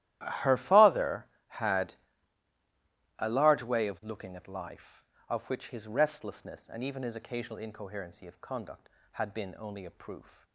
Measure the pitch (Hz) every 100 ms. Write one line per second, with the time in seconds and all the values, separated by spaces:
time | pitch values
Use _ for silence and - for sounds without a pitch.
0 | _ _ - - 135 127 - 202 214 120
1 | 76 95 - _ _ - 110 95 95 -
2 | _ _ _ _ _ _ _ _ _ _
3 | _ - 110 120 151 139 117 117 107 92
4 | 107 107 95 90 - 95 85 - - -
5 | _ _ _ 117 - 127 - 117 107 113
6 | 151 - 104 - - 85 - 113 131 135
7 | 127 110 - 120 113 104 110 107 98 101
8 | 87 - 90 - - 127 87 - _ _
9 | _ - 107 110 98 - 104 101 90 _
10 | - 92 - - _